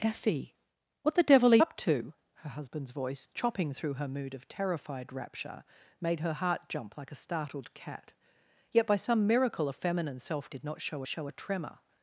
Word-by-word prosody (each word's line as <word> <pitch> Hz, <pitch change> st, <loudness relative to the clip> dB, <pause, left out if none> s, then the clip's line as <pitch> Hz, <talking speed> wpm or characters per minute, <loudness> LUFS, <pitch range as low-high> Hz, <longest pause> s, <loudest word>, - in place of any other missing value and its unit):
"Effie! 220 Hz, 0 st, -1 dB, 0.5 s
What 305 Hz, +1 st, +3 dB
the 350 Hz, -, +7 dB
devil 260 Hz, -6 st, +9 dB
are 230 Hz, -, +11 dB
up 325 Hz, -, +4 dB
to?" -, -, 0 dB, 0.2 s
Her 150 Hz, -, -11 dB
husband's 140 Hz, 0 st, -8 dB
voice, 135 Hz, +1 st, -5 dB
chopping 200 Hz, -11 st, 0 dB
through 140 Hz, +1 st, -4 dB
her 145 Hz, +1 st, -4 dB
mood 135 Hz, 0 st, -6 dB
of 130 Hz, -1 st, -12 dB
terrified 150 Hz, -9 st, -4 dB
rapture, 130 Hz, -, -8 dB, 0.4 s
made 170 Hz, -2 st, 0 dB
her 165 Hz, -1 st, 0 dB
heart 175 Hz, +1 st, -1 dB
jump 105 Hz, +1 st, -7 dB
like 140 Hz, -2 st, -11 dB
a 145 Hz, -, -12 dB
startled 150 Hz, -6 st, -5 dB
cat, -, -, -12 dB, 0.6 s
yet 230 Hz, -1 st, +5 dB
by 205 Hz, -, +5 dB
some 215 Hz, +1 st, +2 dB
miracle 230 Hz, -, +3 dB
of 135 Hz, -, -6 dB
feminine 170 Hz, -6 st, -2 dB
self 145 Hz, +2 st, -5 dB
did 135 Hz, 0 st, -11 dB
not 150 Hz, +1 st, -6 dB
show 145 Hz, -4 st, -4 dB
show 150 Hz, +1 st, -4 dB
a 140 Hz, -, -7 dB
tremor. 185 Hz, -4 st, -6 dB
155 Hz, 190 wpm, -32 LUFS, 140-195 Hz, 0.6 s, are